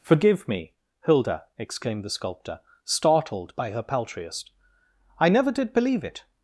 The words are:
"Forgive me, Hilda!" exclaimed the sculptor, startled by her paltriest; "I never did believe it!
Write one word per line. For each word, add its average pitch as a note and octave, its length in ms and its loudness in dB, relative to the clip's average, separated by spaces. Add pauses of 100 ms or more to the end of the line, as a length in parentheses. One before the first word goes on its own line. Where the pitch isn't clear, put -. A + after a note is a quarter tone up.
"Forgive F#3 460 2
me, F2+ 260 -6 (320)
Hilda!" B2 380 2 (160)
exclaimed A2 440 -8
the G2+ 60 -10
sculptor, - 520 -10 (220)
startled D3+ 720 0
by A2+ 180 -6
her A2 120 -6
paltriest; G#2 680 -6 (680)
"I E3 100 4
never B3+ 240 4
did B3+ 220 -2
believe A#3+ 320 0
it! - 180 -12 (200)